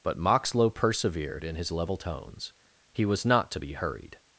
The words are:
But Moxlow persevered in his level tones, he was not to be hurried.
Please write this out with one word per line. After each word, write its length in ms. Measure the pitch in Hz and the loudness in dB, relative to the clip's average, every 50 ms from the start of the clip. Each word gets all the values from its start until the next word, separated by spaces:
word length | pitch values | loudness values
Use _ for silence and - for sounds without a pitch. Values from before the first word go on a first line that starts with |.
| _ | _
But 140 | - - | -4 -2
Moxlow 560 | - 85 95 117 131 - - - 117 117 113 - | 0 2 4 4 4 2 0 2 4 4 4 4
persevered 680 | - - 113 110 - - 98 80 80 76 69 - - 78 | 2 2 2 2 2 0 -2 0 -2 -4 -4 -6 -6 -6
in 120 | 82 80 | -6 -6
his 160 | 80 87 - | -4 -4 -4
level 260 | 85 82 85 80 95 | -2 -2 0 -2 -2
tones, 560 | - - 87 78 - - - - - - - _ _ _ _ _ _ _ _ | -4 -4 -6 -6 -6 -10 -14 -14 -14 -14 -14 _ _ _ _ _ _ _ _
he 140 | _ - 107 | _ 0 2
was 200 | 101 101 95 - | 2 2 2 4
not 260 | 120 123 120 - - | 4 4 4 4 0
to 80 | - - | -6 -8
be 160 | - 69 85 | -8 -8 -8
hurried. 460 | - - 78 60 50 50 - - - _ _ _ | -6 -6 -6 -6 -8 -14 -18 -20 -20 _ _ _